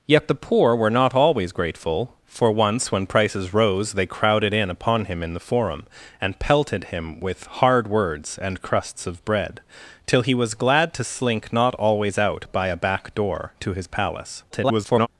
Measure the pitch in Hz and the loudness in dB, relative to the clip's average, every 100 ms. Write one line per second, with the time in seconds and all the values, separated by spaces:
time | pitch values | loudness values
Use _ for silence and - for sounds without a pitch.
0 | - 147 - 143 - 226 139 120 110 120 | 4 4 4 -4 2 4 4 4 4 4
1 | 131 127 156 131 87 - 85 - - 82 | 4 4 4 2 -2 -2 -4 -4 -4 -2
2 | 123 _ _ - 117 107 107 113 - 101 | -4 _ _ 0 2 4 2 2 -2 -2
3 | 95 110 107 101 92 104 110 95 107 98 | 0 2 2 -2 -2 2 2 2 -2 -2
4 | 92 - 107 107 104 110 95 87 - 113 | -4 0 2 2 2 0 -2 -2 0 0
5 | 98 85 82 85 - 120 104 73 - - | -2 -6 -6 -8 -2 -2 0 -4 -12 -20
6 | - - 98 92 - 147 143 101 - 90 | -20 -8 -6 -6 2 2 2 -4 -4 -8
7 | 80 78 92 90 - - 127 127 107 107 | -6 -6 -6 -6 -12 0 4 4 2 0
8 | 92 76 - - 95 92 - 107 - - | 0 -4 -10 -8 -6 -6 -2 -2 -2 -10
9 | - 87 - 104 85 - _ - - - | -10 -8 -2 -2 -2 -10 _ -20 -20 -16
10 | - 131 123 123 117 - 123 143 165 - | 0 2 2 0 0 0 2 2 2 -4
11 | 117 - 123 110 - 117 123 - 107 107 | -8 -2 -2 -2 -2 0 0 2 0 2
12 | 104 95 104 80 - 98 92 87 95 95 | 0 0 0 -2 -6 -2 -2 -2 -2 -2
13 | - - 101 80 - _ 107 95 92 - | -4 -4 -4 -4 -8 _ -6 -6 -6 -4
14 | 95 82 - - _ - 120 110 101 120 | -4 -6 -12 -18 _ -2 0 0 2 2
15 | 117 | 2